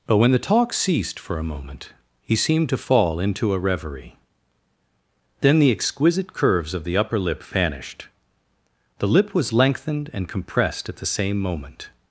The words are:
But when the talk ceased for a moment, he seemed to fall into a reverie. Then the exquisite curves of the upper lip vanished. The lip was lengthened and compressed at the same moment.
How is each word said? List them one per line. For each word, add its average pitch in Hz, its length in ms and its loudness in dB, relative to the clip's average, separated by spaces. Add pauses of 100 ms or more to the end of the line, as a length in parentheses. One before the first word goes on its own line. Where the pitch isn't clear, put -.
But 107 100 4
when 117 140 6
the 127 80 4
talk 240 340 2
ceased - 460 -2
for - 180 -8
a 78 60 -4
moment, 69 500 -8 (320)
he 117 100 2
seemed 160 340 0
to 131 80 0
fall 90 420 2
into 101 340 0
a 92 60 -2
reverie. 78 580 -4 (1200)
Then 147 180 6
the 139 120 6
exquisite 165 640 -2
curves 87 400 0
of 87 100 -6
the 87 140 -2
upper 107 220 0
lip 87 240 -2
vanished. 78 640 -4 (920)
The - 100 -2
lip 180 260 2
was 147 200 0
lengthened 139 580 0
and 98 160 -4
compressed - 640 -2
at 95 80 -12
the - 80 -10
same 101 340 -2
moment. 80 520 -6 (180)